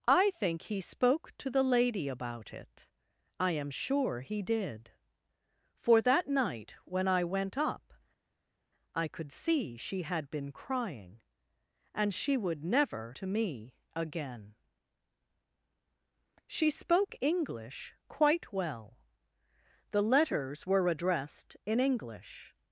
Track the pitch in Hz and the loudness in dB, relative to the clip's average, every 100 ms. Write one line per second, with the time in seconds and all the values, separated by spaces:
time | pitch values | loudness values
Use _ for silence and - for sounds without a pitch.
0 | - 302 403 - 185 165 - 202 - - | 4 4 4 2 -2 -2 -4 -6 -6 2
1 | 247 302 - - 269 269 262 240 247 214 | 2 2 -2 -8 -2 0 2 4 2 0
2 | 139 127 123 120 - 110 - - - _ | -4 -4 -6 -6 -10 -12 -14 -20 -20 _
3 | _ _ _ _ 185 160 143 - - 285 | _ _ _ _ 0 2 -2 -4 0 2
4 | 247 123 131 214 190 226 175 110 117 _ | 2 -2 -4 -4 0 0 -2 -6 -14 _
5 | _ _ _ _ _ _ _ _ - 226 | _ _ _ _ _ _ _ _ 6 6
6 | 247 285 - 277 214 117 - - - 180 | 8 2 2 0 0 -2 -10 -20 -4 0
7 | 190 180 175 190 196 254 294 - _ - | 2 2 2 0 0 -2 -2 -4 _ -20
8 | _ _ _ _ _ _ _ _ _ 165 | _ _ _ _ _ _ _ _ _ -4
9 | 165 - 147 - - 320 160 117 - 190 | -4 -4 -8 -4 0 2 0 -6 -4 -4
10 | 151 170 143 151 143 - - 262 220 123 | -2 -4 -2 -4 -4 -8 -4 -4 -2 -8
11 | 92 110 _ _ _ _ _ _ _ - | -12 -20 _ _ _ _ _ _ _ -2
12 | 208 - - 269 196 156 160 247 294 113 | 0 0 2 2 2 -2 0 0 0 -2
13 | 113 120 190 220 220 123 117 _ _ 165 | -8 -8 -2 0 -2 -4 -10 _ _ -4
14 | 160 170 139 120 104 107 _ _ _ _ | -4 -4 -6 -8 -14 -20 _ _ _ _
15 | _ _ _ _ _ _ _ _ _ _ | _ _ _ _ _ _ _ _ _ _
16 | _ _ _ _ _ - 311 - - 349 | _ _ _ _ _ 0 0 0 2 2
17 | 403 - 285 359 277 117 113 - - _ | 2 -2 0 0 -2 -6 -8 -12 -16 _
18 | _ - 294 339 - 196 170 117 104 - | _ 2 2 2 -2 -4 -2 -4 -12 -20
19 | _ _ _ _ _ _ _ _ _ 208 | _ _ _ _ _ _ _ _ _ 0
20 | 214 269 311 170 135 147 - 196 180 151 | 4 4 4 0 -2 -6 0 2 2 2
21 | 175 160 143 - - - - 233 269 247 | 0 0 -4 -12 -14 -10 -2 0 2 0
22 | 120 104 - - - _ _ | -4 -10 -14 -18 -20 _ _